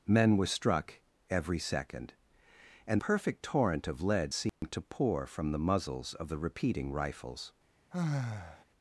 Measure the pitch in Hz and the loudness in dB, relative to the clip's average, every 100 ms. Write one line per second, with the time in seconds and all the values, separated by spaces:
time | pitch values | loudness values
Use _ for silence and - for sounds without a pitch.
0 | - 113 110 101 92 - 120 82 - - | 6 8 8 6 4 2 2 2 -2 -18
1 | _ _ _ 92 80 85 - 73 67 62 | _ _ _ -2 0 -2 -2 -4 -4 -10
2 | 64 - _ _ _ - - - - 107 | -10 -14 _ _ _ -20 -20 -18 0 0
3 | - 208 - - - 175 110 76 82 69 | 2 0 0 -6 -2 2 2 2 -4 -4
4 | 92 104 73 - - _ - - - - | 0 0 0 -2 -4 _ -8 -8 -10 -2
5 | 131 76 67 - 78 73 82 95 76 65 | 0 0 -4 -4 -2 0 2 0 -2 -8
6 | 64 - - 78 82 - 135 78 69 71 | -8 -10 -8 -4 -4 -2 -2 -2 -4 -4
7 | 73 - 62 62 - _ _ _ _ 180 | -4 -6 -12 -12 -14 _ _ _ _ -4
8 | 165 143 120 107 85 78 _ _ | -2 -2 -4 -6 -10 -18 _ _